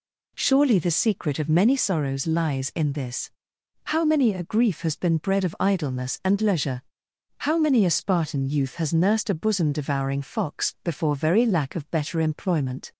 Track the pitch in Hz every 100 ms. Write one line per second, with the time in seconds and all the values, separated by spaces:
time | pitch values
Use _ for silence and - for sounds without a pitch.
0 | _ _ _ - - 269 285 196 170 160
1 | 226 202 151 143 147 160 220 269 - 165
2 | 139 135 160 165 160 135 131 - 151 143
3 | 127 - - _ _ _ _ _ - 320
4 | 311 311 240 190 170 214 240 165 165 -
5 | 175 160 - 196 185 175 190 190 139 127
6 | 123 - 185 196 214 170 143 127 _ _
7 | _ _ _ _ - 330 311 254 185 -
8 | - 175 156 139 135 147 135 - 151 160
9 | 185 220 - 165 220 208 151 147 143 139
10 | 135 139 139 - 156 - - - - -
11 | 156 143 156 196 240 180 135 165 143 156
12 | 147 165 156 151 - 165 131 127 -